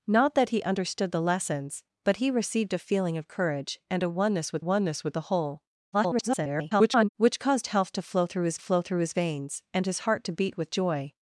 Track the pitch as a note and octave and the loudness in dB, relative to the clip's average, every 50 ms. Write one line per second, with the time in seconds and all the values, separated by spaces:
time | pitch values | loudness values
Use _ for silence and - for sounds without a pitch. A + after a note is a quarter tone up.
0 | _ - G#3 A3+ C4+ D4 _ C#4 B3+ - A#3 G#3+ - - F#3+ G3+ F#3 - - - | _ 4 4 4 4 6 _ 4 2 4 2 -2 0 0 -2 -2 -2 -4 -2 -4
1 | G3 F3+ - E3 E3 F3 F3+ F#3 - - D#3 C#3+ C#3 C#3 - - _ _ _ _ | -4 -2 0 0 0 0 0 0 -2 -4 -4 -4 -4 -8 -12 -14 _ _ _ _
2 | _ G3+ G3 G3 B3 C4+ B3+ A#3+ G3 - - A3 A3 F#3+ F#3+ E3+ - - G3 G3 | _ 0 0 2 0 0 0 0 -2 0 0 -2 0 0 -2 -6 -2 -2 -2 0
3 | F#3 F3 D#3+ D#3+ D#3 _ - - F#3 E3 D3 C#3 C#3 - - - _ _ F#3 F3+ | 0 -2 -4 -6 -8 _ -4 -2 0 0 0 -2 -6 -8 -10 -12 _ _ -2 0
4 | F3+ F3 E3+ F3 G3+ A3 G#3 F3 D#3 - - D#3 E3 F3 F#3+ G#3 G3+ E3+ D3 - | 0 0 0 0 0 2 2 0 -2 -2 -4 -4 0 0 0 2 2 0 -2 -2
5 | - D#3 - E3 D#3 - G3 F3 D#3 D3 D3 D3+ _ _ _ _ _ _ - G3+ | -4 -4 -4 -4 -2 0 0 0 0 -2 -6 -10 _ _ _ _ _ _ 0 0
6 | A3 F3+ B3 A#3 - G#3+ B3+ - D#3 C#3 C#3+ D3+ D3+ D#3 G#3+ G3+ G#3+ G#3+ - A#3+ | 2 2 0 0 0 0 -2 0 0 -2 -2 -4 -2 0 4 4 4 6 6 4
7 | A3 G#3 _ - G#3+ A#3+ - - - C4 C#4 A#3+ - - - G3+ F#3+ - - G3 | 2 2 _ 2 2 2 2 2 0 0 0 0 0 0 0 0 0 0 -4 -8
8 | F3 - - F#3 F3 F3 - F#3 F3 E3+ D#3+ - - - F#3 F3 F3 - F#3 F3 | -8 -2 0 0 0 0 -2 -2 -2 -2 -2 -4 -2 0 0 0 2 0 0 0
9 | E3+ E3 - F3+ F3 E3 D3+ C#3+ C#3 C#3+ - - _ _ - F#3+ F#3 F#3+ F3+ - | 0 0 0 -2 -2 -2 -2 -4 -6 -8 -10 -12 _ _ -2 -2 0 0 -2 -2
10 | - A3+ A3 - _ - E3+ - F#3+ F#3+ - - D#3+ _ - G3 F#3 F3+ D#3+ C#3+ | 0 0 0 0 _ -6 -2 -2 -2 -2 -2 -4 -6 _ -2 -2 0 0 0 -2
11 | C3+ C#3+ _ _ _ _ | -4 -8 _ _ _ _